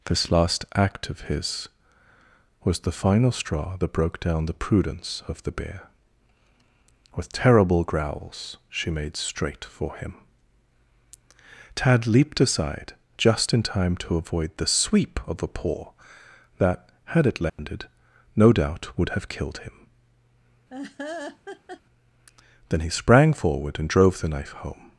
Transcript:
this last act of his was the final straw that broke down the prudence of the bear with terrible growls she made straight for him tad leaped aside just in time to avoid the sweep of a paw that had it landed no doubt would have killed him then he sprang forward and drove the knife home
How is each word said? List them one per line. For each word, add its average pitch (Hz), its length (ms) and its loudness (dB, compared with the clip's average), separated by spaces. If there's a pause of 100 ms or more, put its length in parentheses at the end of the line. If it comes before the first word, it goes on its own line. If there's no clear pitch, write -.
this - 260 -2
last 85 420 2
act - 360 0
of 92 120 -10
his - 480 -6 (920)
was 90 160 0
the - 120 -2
final 107 400 2
straw 85 480 -6
that 87 120 -2
broke 82 280 -2
down 80 260 -2
the 80 140 -6
prudence - 680 0
of - 160 -12
the - 80 -4
bear - 380 -10 (1300)
with - 160 -8
terrible 92 520 6
growls - 720 -6 (120)
she - 200 -6
made 76 260 -6
straight - 480 -6
for - 320 -8
him - 180 -10 (1600)
tad 123 300 4
leaped 123 340 4
aside - 540 -2 (240)
just - 340 2
in 117 100 4
time 90 360 0
to - 180 -2
avoid 80 400 -2
the 82 100 -4
sweep - 640 0
of 85 140 -6
a 78 60 -4
paw - 440 -6 (680)
that 92 320 0 (160)
had 165 200 2
it - 160 0
landed - 440 -6 (500)
no 110 160 8
doubt 80 460 -2
would 85 120 0
have - 180 -6
killed - 300 -8
him - 280 -18 (2750)
then 82 100 0
he 82 100 -4
sprang 147 440 6
forward 71 460 -4
and 78 100 -4
drove 95 300 6
the 85 80 -4
knife 73 240 -6
home - 340 -14 (140)